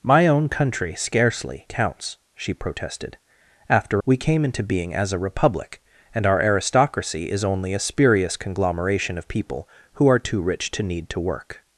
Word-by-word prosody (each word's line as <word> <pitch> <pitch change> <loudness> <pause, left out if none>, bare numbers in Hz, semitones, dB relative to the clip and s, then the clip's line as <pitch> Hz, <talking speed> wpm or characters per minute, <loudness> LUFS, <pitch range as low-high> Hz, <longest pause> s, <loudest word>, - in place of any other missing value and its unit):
"My 145 +7 +7
own 150 -2 +4
country 115 - -1
scarcely - - 0
counts," - - -3 0.2
she - - -6
protested. - - -8 0.5
"After 100 -1 +2
we 130 0 +4
came 155 +4 +1
into 130 -6 -2
being 90 -3 -3
as 100 0 -1
a 95 - -1
republic, 95 +1 -1 0.3
and 115 -3 -1
our 95 -1 +4
aristocracy 95 -5 +2
is 100 +1 -2
only 95 -1 -2
a 100 - -2
spurious 100 -11 +3
conglomeration 95 0 -2
of 85 0 -10
people - - -6 0.3
who 140 0 +5
are 130 -2 +7
too 110 -4 -3
rich 90 +2 -2
to - - -3
need 85 -4 -6
to - - -4
work. - - -7
100 Hz, 170 wpm, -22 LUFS, 90-125 Hz, 0.5 s, My